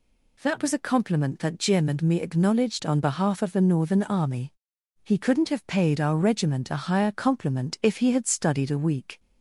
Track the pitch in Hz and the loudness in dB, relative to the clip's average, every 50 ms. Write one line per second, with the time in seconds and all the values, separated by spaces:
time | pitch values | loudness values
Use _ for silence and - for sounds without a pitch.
0 | _ _ _ _ _ _ _ _ - 277 320 302 - 285 302 285 - - 247 262 | _ _ _ _ _ _ _ _ -4 -4 -2 -2 -4 -4 -4 -4 -2 0 0 0
1 | 214 - 175 151 143 135 135 - - 160 165 - - 202 196 180 156 143 143 143 | 2 2 0 0 0 -2 -2 -4 -6 -6 -4 -4 0 2 2 2 2 2 0 0
2 | 160 165 170 175 170 170 165 165 180 196 220 233 254 233 - - - 160 151 147 | 2 2 2 0 -2 -2 0 2 2 2 2 2 0 -2 -4 -6 -2 0 0 2
3 | 147 143 135 160 190 202 196 - 220 185 - 196 185 185 175 160 160 156 196 202 | 0 0 0 0 0 0 0 -2 -4 -2 2 2 4 4 4 2 2 2 0 0
4 | 202 - 208 185 156 135 127 123 127 143 _ _ _ _ _ _ _ _ _ _ | 0 0 0 0 0 -2 -2 -4 -6 -8 _ _ _ _ _ _ _ _ _ _
5 | _ - 208 180 - 240 262 277 330 - 294 233 _ - - 196 180 156 147 143 | _ -2 -2 0 2 0 2 2 0 0 -2 -6 _ -4 0 2 2 2 2 2
6 | 151 147 156 156 175 214 226 - - 156 139 131 127 - 151 143 - - 180 196 | 0 0 0 2 2 0 0 0 0 -2 0 -2 -4 -4 -6 -6 -2 -2 0 2
7 | 208 208 208 - - 269 269 - - 151 131 131 127 165 - _ - 220 - - | 2 0 -2 -2 -2 -2 -2 0 -2 -2 -2 -2 -4 -6 -4 _ 0 0 0 2
8 | 240 254 240 262 233 - - - - 165 143 139 139 135 147 143 147 165 151 131 | 0 2 2 0 0 -2 -4 -2 0 0 0 0 -2 -2 -2 -2 0 -2 -2 -2
9 | - - - _ _ _ _ _ | -6 -12 -20 _ _ _ _ _